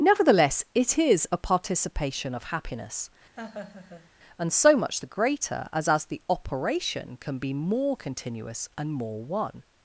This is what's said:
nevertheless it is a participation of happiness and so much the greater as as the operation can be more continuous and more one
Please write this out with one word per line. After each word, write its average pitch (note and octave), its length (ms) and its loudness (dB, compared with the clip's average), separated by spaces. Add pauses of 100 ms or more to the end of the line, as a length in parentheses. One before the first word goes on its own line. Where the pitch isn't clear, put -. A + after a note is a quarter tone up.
nevertheless D4+ 680 6
it - 240 2
is C#4+ 340 4
a F3 60 0
participation E3 960 -2
of B2 120 -8
happiness - 640 -8 (1300)
and E3+ 140 -2
so - 240 8
much - 240 -2
the C#3+ 80 -10
greater A3 640 -2
as D#3 160 -2
as D#3 160 4
the - 240 -10
operation D#3+ 920 -4
can C#3 160 -6
be C3+ 160 -4
more A3+ 420 0
continuous A#2 720 -8 (100)
and D3+ 160 -4
more A2+ 300 -4
one E3 400 -6 (220)